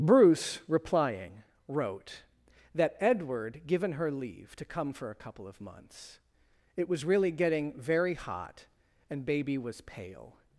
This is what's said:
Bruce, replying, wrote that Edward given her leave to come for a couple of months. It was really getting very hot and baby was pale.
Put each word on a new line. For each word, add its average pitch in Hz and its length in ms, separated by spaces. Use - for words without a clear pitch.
Bruce, 185 640
replying, 113 760
wrote 120 560
that 160 260
Edward 151 680
given 180 240
her 156 180
leave 123 460
to 147 100
come 143 280
for 120 180
a 104 40
couple 104 320
of 95 140
months. - 560
It 175 140
was 156 160
really 190 280
getting 156 460
very 165 360
hot - 500
and 139 160
baby 143 320
was 120 240
pale. 95 560